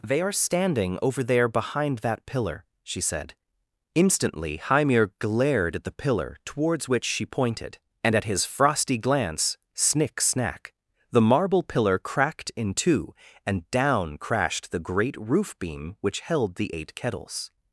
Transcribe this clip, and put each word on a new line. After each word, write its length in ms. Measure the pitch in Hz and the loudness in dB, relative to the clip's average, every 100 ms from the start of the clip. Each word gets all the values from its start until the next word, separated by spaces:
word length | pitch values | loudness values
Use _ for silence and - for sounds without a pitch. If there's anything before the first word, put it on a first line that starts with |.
"They 180 | 110 143 | -2 -2
are 100 | 190 | 0
standing 640 | 196 - 175 190 127 92 90 | -2 0 2 2 2 0 0
over 220 | 135 131 | 0 0
there 240 | 123 123 120 | 2 2 4
behind 520 | 113 - 143 147 123 | 0 -2 -4 -2 -2
that 260 | 120 110 | -2 -4
pillar," 400 | - 127 98 71 _ _ | -4 -4 -4 -6 _ _
she 180 | - 95 | -10 -4
said. 340 | - 80 - _ _ _ _ _ _ | -2 -4 -8 _ _ _ _ _ _
Instantly 640 | 151 190 - 120 - 80 76 | 2 4 4 0 -2 -6 -6
Hymir 540 | - 135 147 117 104 _ | 0 2 4 4 2 _
glared 560 | 110 113 139 127 85 | -2 2 2 2 0
at 80 | 85 | -2
the 140 | - - | -8 -4
pillar 400 | 147 104 65 - | -2 0 -2 -10
towards 460 | - - 160 165 - | -12 -2 0 0 0
which 160 | 120 | 0
she 200 | - - | 0 -4
pointed, 520 | 107 - 123 110 64 - _ _ | -4 -2 -2 -2 -10 -14 _ _
and 120 | 117 | 2
at 80 | 110 | 2
his 220 | 113 90 | 2 -2
frosty 520 | - - 143 147 - 120 | -2 2 2 2 -2 -2
glance 600 | 123 143 95 78 - - _ | 0 0 0 -2 -4 -4 _
snick 440 | - - 151 147 - | -2 2 2 0 0
snack! 540 | - 131 110 - - _ _ _ _ | 0 0 -4 -6 -18 _ _ _ _
the 100 | 117 | 4
marble 400 | 110 135 185 185 | 6 4 4 0
pillar 380 | - - 104 92 | 0 0 2 2
cracked 520 | - - 139 - - | -2 0 0 0 -12
in 180 | - 107 | -4 -2
two, 400 | 98 180 151 - _ - - | 0 2 2 0 _ -20 -8
and 240 | - 98 - | -2 -2 0
down 480 | 123 143 117 82 73 | 0 2 0 -2 -6
crashed 540 | - 113 82 - - | -2 0 0 -2 -6
the 80 | 90 | -6
great 360 | 80 92 120 - | -2 0 0 -2
roof 360 | 107 170 208 - | 0 0 0 -6
beam 380 | 87 71 78 104 | -8 -6 -10 -4
which 200 | 98 - | -4 -4
held 340 | - 165 107 | -2 0 0
the 160 | 87 107 | -2 -4
eight 240 | 82 78 | -4 -10
kettles. 560 | - 123 92 - - - _ _ | -6 -6 -6 -10 -12 -12 _ _